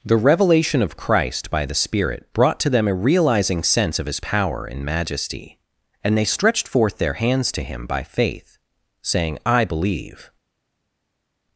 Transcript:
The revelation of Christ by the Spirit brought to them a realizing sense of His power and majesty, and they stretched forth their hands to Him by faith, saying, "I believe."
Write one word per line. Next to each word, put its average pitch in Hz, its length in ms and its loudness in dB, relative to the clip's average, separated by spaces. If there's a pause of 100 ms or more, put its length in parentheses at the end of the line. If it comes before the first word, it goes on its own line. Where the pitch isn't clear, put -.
The 110 140 2
revelation 160 640 4
of 95 160 -2
Christ 82 540 -2
by 76 160 -2
the 71 80 -6
Spirit 78 580 -2
brought 131 280 2
to 143 100 0
them 110 160 2
a 101 60 2
realizing 107 680 2
sense 92 380 0
of 71 80 -4
His 71 120 -6
power 78 480 -2
and 65 200 -8
majesty, 76 760 -6 (460)
and 107 120 4
they 107 60 2
stretched - 460 0
forth 110 300 2
their 73 160 0
hands 123 380 0
to 73 100 -6
Him 65 220 -10
by 67 200 -4
faith, - 520 -4 (460)
saying, 82 420 -2
"I 117 200 2
believe." 101 640 -4 (1300)